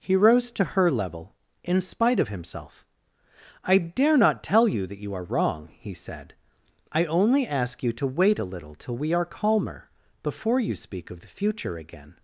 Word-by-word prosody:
He 190 - +2
rose 235 +5 +6
to 205 - +1
her 185 -1 +2
level, 90 - -4 0.3
in 180 +1 +1
spite 230 +6 +2
of - - +1
himself. 90 -5 -8 0.8
"I 190 +1 +6
dare 260 - +2
not 230 -6 +4
tell 225 +3 +4
you 100 - -1
that 100 +1 -10
you 100 -1 -7
are 90 -1 -5
wrong," 80 -2 -1
he - - -9
said. - - -6 0.6
"I 160 +2 +2
only 210 - +3
ask 125 - -2
you 120 - +1
to 125 +4 -3
wait 185 +11 +2
a - - -2
little 85 -5 -10
till 120 +10 -7
we 150 +5 -2
are 175 0 +2
calmer, 215 +4 -2 0.3
before 230 +3 -1
you 240 - -1
speak 90 -3 -8
of 90 - -11
the - - -20
future 210 - -3
again." 80 -2 -15
165 Hz, 190 wpm, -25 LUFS, -, 0.8 s, rose